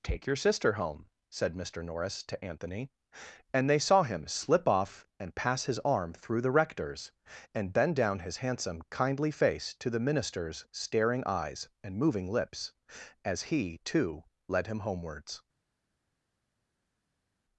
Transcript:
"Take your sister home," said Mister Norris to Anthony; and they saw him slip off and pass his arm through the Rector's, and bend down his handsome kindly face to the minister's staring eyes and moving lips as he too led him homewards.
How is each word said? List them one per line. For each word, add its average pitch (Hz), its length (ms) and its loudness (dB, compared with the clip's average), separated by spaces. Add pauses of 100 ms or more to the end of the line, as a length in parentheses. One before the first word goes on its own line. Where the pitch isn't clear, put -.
"Take - 220 -2
your 135 100 2
sister 143 380 4
home," 82 360 -4 (200)
said 87 260 -2
Mister 87 280 -6
Norris 85 400 -4
to - 220 -8
Anthony; 92 440 -8 (640)
and 135 160 4
they 147 80 8
saw 196 240 6
him 95 260 -2
slip - 400 2
off 98 380 2 (140)
and 92 160 -8
pass 127 300 0
his 120 200 0
arm 98 260 2
through 113 300 -2
the 127 80 2
Rector's, 127 640 0 (420)
and 101 180 -2
bend 135 260 4
down 101 240 2
his 82 160 -8
handsome 113 460 -4 (100)
kindly 139 400 0
face 95 420 2
to - 180 -4
the 113 80 0
minister's 113 720 -2
staring 120 540 0
eyes 82 420 -4 (160)
and 98 140 -6
moving 107 320 2
lips - 420 -2 (540)
as 92 260 -2
he 95 320 -2
too 85 400 0 (240)
led 92 200 0
him 107 200 -4
homewards. 82 560 -6 (2250)